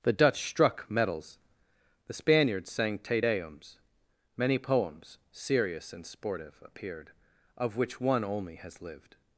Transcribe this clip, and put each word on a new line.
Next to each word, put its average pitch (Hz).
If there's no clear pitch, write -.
The 120
Dutch 143
struck -
medals. 95
The 113
Spaniards 131
sang 107
Te 117
Deums. 90
Many 131
poems, 104
serious 98
and 87
sportive, 82
appeared, 82
of 117
which 120
one 127
only 98
has -
lived. 82